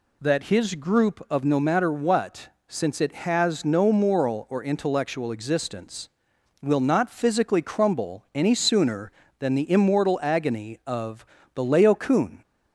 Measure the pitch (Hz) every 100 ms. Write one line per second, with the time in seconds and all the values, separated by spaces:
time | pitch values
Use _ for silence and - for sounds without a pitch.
0 | _ _ 143 143 - 214 214 170 151 226
1 | 214 - - 147 143 143 151 180 175 147
2 | 151 180 95 - - _ _ - 160 -
3 | 147 - 180 170 175 156 151 160 208 208
4 | 202 190 127 110 - 127 131 143 151 139
5 | 131 135 117 113 120 160 - 95 85 -
6 | - _ _ _ _ _ 139 143 131 175
7 | 240 - 240 220 226 185 - - 214 151
8 | 92 92 _ 139 185 240 - 220 139 104
9 | 107 _ _ _ 135 135 160 190 196 202
10 | 190 180 147 165 151 113 107 113 - 123
11 | 113 113 - - _ - 127 151 214 202
12 | - 247 101 - _ _ _